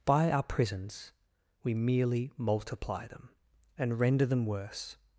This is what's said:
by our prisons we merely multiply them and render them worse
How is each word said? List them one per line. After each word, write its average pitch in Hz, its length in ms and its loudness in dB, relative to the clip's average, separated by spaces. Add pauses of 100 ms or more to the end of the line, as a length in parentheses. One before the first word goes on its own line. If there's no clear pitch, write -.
by 160 260 4
our 139 140 2
prisons 98 720 -4 (500)
we 120 120 0
merely 123 640 0
multiply 107 680 -2
them - 240 -18 (460)
and 117 220 -2
render 131 260 4
them 123 200 2
worse 101 520 -6 (220)